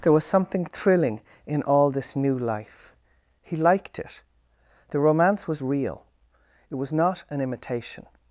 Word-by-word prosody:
There 165 - +5
was 155 0 +5
something 190 -1 +1
thrilling 165 - +1 0.2
in 150 0 -2
all 145 0 +4
this 135 -1 -4
new 135 -1 +1
life. 110 - -7 0.5
He - - -8
liked 170 +4 +2
it. - - -12 0.7
The 145 - -1
romance 165 +7 +4
was 155 -4 -4
real; 135 +1 -3 0.6
it - - -9
was 135 +3 -5
not 170 +3 +1
an 145 -1 -5
imitation. 125 -2 -6
145 Hz, 150 wpm, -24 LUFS, 135-170 Hz, 0.7 s, There